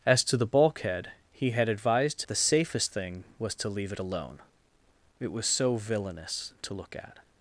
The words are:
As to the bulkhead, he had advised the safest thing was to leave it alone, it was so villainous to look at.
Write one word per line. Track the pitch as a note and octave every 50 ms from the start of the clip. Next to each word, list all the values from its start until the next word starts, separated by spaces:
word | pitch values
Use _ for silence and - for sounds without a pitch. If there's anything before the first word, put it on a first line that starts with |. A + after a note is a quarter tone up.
| _
As | B2+ B2+ B2 -
to | - -
the | A#2+ A#2
bulkhead, | A2+ - C#3 D3+ D#3+ D#3 - - G#2 F2+ F2+ F#2 - - - _ _
he | _ - C#3 B2+
had | A2+ A#2+ A#2 A2+
advised | G#2+ G#2 - A#2+ A2+ B2 C#3 D3+ - - -
the | - A2
safest | - - - D3+ D#3 D#3+ - - A#2 - -
thing | - G#2 F#2 F2+ F2+ F#2 - - - -
was | A2+ G2+ -
to | - - A2
leave | G2+ G2+ G2+ F#2
it | G2+ F#2+
alone, | F#2+ F#2 F#2+ E2+ D2+ B1 C2+ C#2+ - _ _ _ _ _ _ _ _ _ _ _ _ _ _ _
it | B2+ G2
was | E2 A2+ G#2+
so | - - - C3+ B2+ B2
villainous | A2+ G#2 A2 A2 G#2 G2+ F#2+ F2 D#2+ E2 - - - - - - _
to | - -
look | G2+ F#2+ E2+ - -
at. | - - - - - _ _ _ _